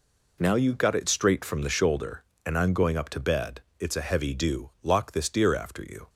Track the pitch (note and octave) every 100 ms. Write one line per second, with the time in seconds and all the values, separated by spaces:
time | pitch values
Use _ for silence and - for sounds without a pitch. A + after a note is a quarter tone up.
0 | _ _ _ _ F2 A2 C3 B2+ A2 A2
1 | - - G2+ F#2 - D#2 C#2+ - F2 C#2+
2 | A#1+ - _ _ - D#2+ F#2 F2+ F2 D#2+
3 | D2+ - C#2+ D#2 A#1 C2 _ _ F2+ D#2
4 | C#2+ F2 C#2+ C2 E2 C2+ A#1+ _ E2 F#2+
5 | - E2 - A2 G2+ - - - - -
6 | -